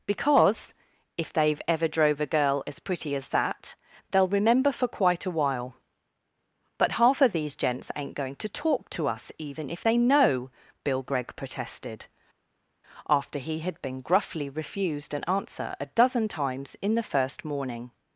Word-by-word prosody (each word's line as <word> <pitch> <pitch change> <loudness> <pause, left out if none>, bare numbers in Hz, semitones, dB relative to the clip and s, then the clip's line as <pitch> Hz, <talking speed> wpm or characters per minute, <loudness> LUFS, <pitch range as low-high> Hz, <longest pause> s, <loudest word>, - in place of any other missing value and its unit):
"Because, 225 0 +4 0.4
if 165 - -4
they've 150 -1 +2
ever 165 -1 +2
drove 150 -2 +2
a 150 - +1
girl 140 -1 +1
as - - -4
pretty 155 -6 -1
as 135 -1 -5
that, - - -1 0.4
they'll 190 -1 +4
remember 230 +8 +4
for 250 -1 -1
quite 180 -5 +1
a 185 - -1
while." 135 -6 -1 1.0
"But - - +2
half 250 +4 +4
of 260 -5 +6
these 150 -5 -2
gents 125 0 -2
ain't 145 -1 -6
going 135 -1 -5
to 215 - -4
talk 300 +8 -1
to - - -1
us, - - -2
even 150 -1 -7
if 170 - -7
they 230 +1 +3
know," 240 - +4 0.3
Bill 135 -1 -1
Gregg 125 -2 -4
protested, - - -5 1.0
after 145 -1 +1
he 155 +4 -4
had 180 +3 -6
been 130 -1 -6
gruffly 160 -1 0
refused 155 0 -4
an 145 - -3
answer 190 +2 -1
a - - -4
dozen 240 -2 +3
times 140 -5 -3
in 210 +3 +1
the 230 - +1
first 135 -8 -1
morning. 130 -5 -5
155 Hz, 165 wpm, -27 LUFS, 140-200 Hz, 1.0 s, of